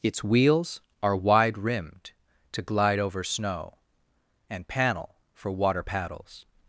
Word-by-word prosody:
Its 110 - -2
wheels 145 +10 +3 0.2
are 100 -1 +3
wide 105 +3 +4
rimmed, 100 -6 -5 0.4
to - - -5
glide 105 -1 +1
over 95 -2 -3
snow, 95 -4 -4 0.7
and 90 -1 -10
panel 130 -3 -1 0.2
for 100 - -8
water 95 -2 0
paddles. 95 -1 -8
100 Hz, 125 wpm, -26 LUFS, 95-115 Hz, 0.7 s, wide